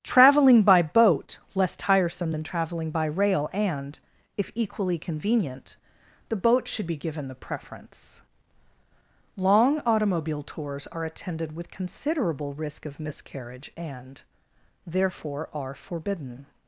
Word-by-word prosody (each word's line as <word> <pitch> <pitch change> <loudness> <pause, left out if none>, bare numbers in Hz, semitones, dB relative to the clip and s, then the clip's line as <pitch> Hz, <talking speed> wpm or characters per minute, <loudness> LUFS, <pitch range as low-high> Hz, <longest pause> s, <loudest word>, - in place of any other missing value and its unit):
Traveling 260 -3 +8
by 190 -3 +8
boat 175 -1 +3
less 190 -2 +1
tiresome 175 -3 +1
than 155 -1 -3
traveling 165 0 -3
by 160 0 0
rail 155 -1 +1
and, 155 -9 -2 0.4
if 200 - -2
equally 195 -6 -1
convenient, 160 - -2 0.5
the 225 - -1
boat 235 +6 +3
should 210 -6 -2
be 170 - -2
given 150 -2 -6
the 130 - -9
preference. - - -10 1.1
Long 215 +10 +4
automobile 175 -10 +1
tours 140 -2 -7
are 165 -1 -5
attended 160 -1 -6
with 170 +1 -9
considerable 180 - -2
risk 150 +1 -6
of 145 0 -9
miscarriage 135 -4 -8
and, 135 -5 -10 0.6
therefore, 165 -4 -2
are 135 -2 -6
forbidden. 155 -8 -7
165 Hz, 120 wpm, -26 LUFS, 150-200 Hz, 1.1 s, Traveling